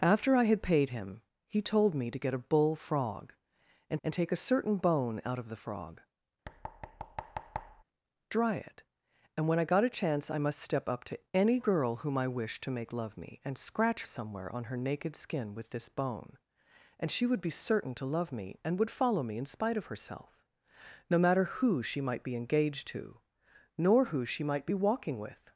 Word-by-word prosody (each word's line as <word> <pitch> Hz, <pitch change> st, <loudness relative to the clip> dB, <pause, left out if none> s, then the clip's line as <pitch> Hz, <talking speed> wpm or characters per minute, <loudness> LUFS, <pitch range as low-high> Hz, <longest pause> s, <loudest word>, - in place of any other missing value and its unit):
After 215 Hz, +8 st, +6 dB
I 245 Hz, -1 st, +6 dB
had 220 Hz, -2 st, +4 dB
paid 150 Hz, -6 st, +4 dB
him, 105 Hz, -3 st, -8 dB, 0.3 s
he 210 Hz, -, 0 dB
told 210 Hz, -1 st, +4 dB
me 125 Hz, -5 st, -2 dB
to 125 Hz, -, -6 dB
get 135 Hz, -1 st, -2 dB
a 125 Hz, -2 st, -4 dB
bull 155 Hz, 0 st, +5 dB
frog, 140 Hz, -9 st, -3 dB, 0.5 s
and 155 Hz, -, -2 dB
and 160 Hz, -, -2 dB
take 170 Hz, 0 st, 0 dB
a 180 Hz, -1 st, 0 dB
certain 255 Hz, -5 st, +2 dB
bone 145 Hz, -, +2 dB
out 125 Hz, 0 st, -2 dB
of 115 Hz, -2 st, -10 dB
the 110 Hz, -, -7 dB
frog, -, -, -10 dB, 2.3 s
dry 225 Hz, -2 st, +2 dB
it, -, -, -12 dB, 0.6 s
and 155 Hz, 0 st, +1 dB
when 165 Hz, +1 st, +4 dB
I 165 Hz, -, +4 dB
got 185 Hz, +7 st, +5 dB
a -, -, +5 dB
chance 155 Hz, -, -1 dB
I 155 Hz, -, -1 dB
must 145 Hz, 0 st, 0 dB
step 145 Hz, -5 st, -1 dB
up 125 Hz, 0 st, -4 dB
to -, -, -7 dB
any 220 Hz, +7 st, +5 dB
girl 160 Hz, -, +2 dB
whom 140 Hz, +1 st, -2 dB
I 130 Hz, 0 st, +1 dB
wished 120 Hz, -3 st, -4 dB
to -, -, -4 dB
make 120 Hz, -3 st, -5 dB
love 115 Hz, -3 st, -5 dB
me, -, -, -14 dB
and 135 Hz, -1 st, -4 dB
scratch 225 Hz, -, 0 dB
somewhere 105 Hz, -6 st, -8 dB
on 120 Hz, 0 st, -6 dB
her 125 Hz, +1 st, -5 dB
naked 145 Hz, +5 st, -3 dB
skin 120 Hz, -10 st, -6 dB
with 115 Hz, +1 st, -11 dB
this 120 Hz, -1 st, -8 dB
bone, 130 Hz, -5 st, -5 dB, 0.6 s
and 165 Hz, -, -2 dB
she 245 Hz, -, +4 dB
would 245 Hz, -6 st, +1 dB
be 165 Hz, -5 st, -2 dB
certain 210 Hz, -, +1 dB
to 135 Hz, -, -6 dB
love 165 Hz, +3 st, -1 dB
me, 100 Hz, -6 st, -8 dB
and 175 Hz, +5 st, -1 dB
would 220 Hz, 0 st, +3 dB
follow 240 Hz, -, +2 dB
me 110 Hz, -4 st, -5 dB
in 120 Hz, -, -4 dB
spite 220 Hz, +12 st, -2 dB
of 215 Hz, -, -3 dB
herself; -, -, -11 dB, 0.6 s
no 170 Hz, -, +6 dB
matter 180 Hz, +2 st, +6 dB
who 185 Hz, -, +1 dB
she 140 Hz, -, -2 dB
might 125 Hz, -4 st, -3 dB
be 130 Hz, -, -4 dB
engaged 145 Hz, +4 st, 0 dB
to, -, -, -9 dB, 0.6 s
nor 215 Hz, +11 st, +6 dB
who 140 Hz, -, -2 dB
she 120 Hz, -, -3 dB
might 145 Hz, -1 st, -1 dB
be 185 Hz, -, -1 dB
walking 200 Hz, -, +1 dB
with. 105 Hz, -, -12 dB
150 Hz, 200 wpm, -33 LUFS, 125-190 Hz, 2.3 s, After